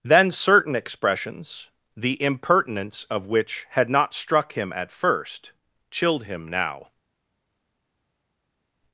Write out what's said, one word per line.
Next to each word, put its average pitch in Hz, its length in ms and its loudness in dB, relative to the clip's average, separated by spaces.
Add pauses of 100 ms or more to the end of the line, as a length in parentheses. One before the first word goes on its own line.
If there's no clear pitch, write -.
Then 175 280 6
certain 190 440 4
expressions, - 920 -4 (260)
the 123 260 -4
impertinence 127 880 -2
of 95 180 -4
which 110 440 0
had 123 180 2
not 139 240 2
struck - 400 -2
him 98 200 -6
at 90 180 -8
first, - 600 -4 (380)
chilled 160 360 -2
him 87 220 -10
now. 80 440 -6 (2000)